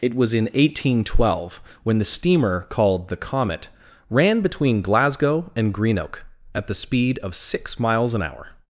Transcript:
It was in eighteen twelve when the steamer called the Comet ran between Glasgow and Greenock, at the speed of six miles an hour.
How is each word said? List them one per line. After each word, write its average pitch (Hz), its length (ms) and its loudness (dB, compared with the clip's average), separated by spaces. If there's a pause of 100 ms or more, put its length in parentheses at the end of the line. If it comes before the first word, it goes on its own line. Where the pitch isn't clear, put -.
It 123 140 -2
was 120 180 2
in 113 220 2
eighteen 135 480 2
twelve 90 580 2 (220)
when 110 160 2
the 107 60 0
steamer 123 640 2
called 92 400 2
the 87 80 -6
Comet 113 520 -4 (400)
ran 190 320 2
between 139 400 0
Glasgow 143 760 0
and 110 180 0
Greenock, 101 520 -2 (280)
at 104 140 -6
the 107 60 -4
speed 123 460 0
of 92 160 -8
six - 440 -6
miles 117 360 0
an 101 80 0
hour. 65 280 -10 (180)